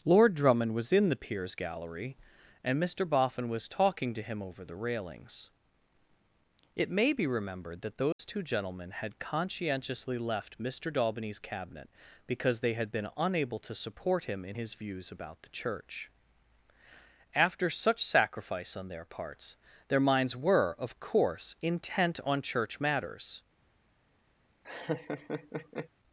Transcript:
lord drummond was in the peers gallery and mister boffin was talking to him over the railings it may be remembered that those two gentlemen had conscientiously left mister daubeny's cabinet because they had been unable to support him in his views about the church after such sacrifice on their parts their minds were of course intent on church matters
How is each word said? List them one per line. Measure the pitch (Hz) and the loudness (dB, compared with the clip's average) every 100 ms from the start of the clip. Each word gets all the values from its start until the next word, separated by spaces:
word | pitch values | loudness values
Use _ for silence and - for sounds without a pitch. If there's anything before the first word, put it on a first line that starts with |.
lord | 151 185 226 | 8 8 8
drummond | 160 143 117 113 | 6 6 6 4
was | 113 117 | 0 4
in | 190 202 | 4 4
the | |
peers | 131 - 101 92 | 0 -2 -4 -4
gallery | - 85 82 85 85 123 - - - - - | -4 -6 -4 -8 -8 -8 -10 -20 -20 -20 -6
and | 123 135 | 0 2
mister | 175 - | 0 0
boffin | 180 143 131 - 120 | 2 4 4 0 -2
was | 113 - | -2 -4
talking | - 190 - 127 | 2 2 4 -4
to | 110 | -4
him | 107 107 | -6 -6
over | 95 90 | -6 -10
the | 85 | -12
railings | 87 117 117 90 60 - - - _ _ _ _ _ _ _ _ _ _ _ _ | -6 -4 -4 -4 -12 -12 -12 -12 _ _ _ _ _ _ _ _ _ _ _ _
it | - - | -4 -2
may | 185 254 | 2 2
be | 269 151 | 2 0
remembered | 120 101 92 85 87 | 0 -2 -6 -10 -8
that | 110 - | -8 -2
those | 135 170 | -2 0
two | - 208 | -4 -6
gentlemen | 165 110 98 90 90 - | -2 -2 -2 -6 -10 -8
had | 107 - | -8 -8
conscientiously | - 151 190 - 165 135 - 131 - 123 | -4 -2 -2 -2 -2 -2 -2 -4 -2 -2
left | 117 107 - - | 0 -2 -4 -6
mister | 127 123 165 | -6 -4 -2
daubeny's | 147 113 107 110 104 | 2 2 0 -6 -8
cabinet | - 101 90 80 67 _ - - | -8 -8 -8 -12 -16 _ -20 -20
because | - 127 131 117 | -6 0 2 2
they | 123 | 0
had | 113 110 | 0 -2
been | 110 104 | -2 -4
unable | - 175 180 131 117 | -2 0 0 -2 -4
to | - | -6
support | 113 - - 185 185 | -6 -6 -4 0 0
him | - 98 | 0 -6
in | 92 | -6
his | 104 113 | -4 -6
views | - 104 92 90 | -4 -6 -6 -8
about | 90 78 82 | -10 -12 -12
the | - | -12
church | - 123 98 - - - _ _ _ _ _ _ _ - - - _ _ | -6 -4 -6 -8 -12 -12 _ _ _ _ _ _ _ -20 -20 -20 _ _
after | 143 175 - 175 | 2 2 4 -2
such | - 220 226 | 2 2 2
sacrifice | - 143 107 - - 92 90 - | 4 4 4 -2 -6 -6 -4 -6
on | 95 | -6
their | 85 | -10
parts | 80 - 80 - - - - - _ | -10 -10 -10 -10 -14 -14 -20 -20 _
their | 139 | 4
minds | 135 135 131 120 | 6 6 2 0
were | 156 180 92 - | 4 6 4 0
of | 127 - | -8 -8
course | - 214 113 82 - - | 2 4 4 2 -10 -4
intent | 160 170 - - 175 165 | -2 0 0 2 0 0
on | 143 139 | 0 0
church | - 123 110 - | 0 0 -2 -2
matters | 147 139 85 - - - _ _ _ _ _ _ _ _ _ _ _ _ - - - 143 - - - 151 - - - - - _ _ | 0 0 -2 -8 -8 -10 _ _ _ _ _ _ _ _ _ _ _ _ -14 -10 -4 -4 -4 -10 -6 -8 -6 -12 -8 -12 -12 _ _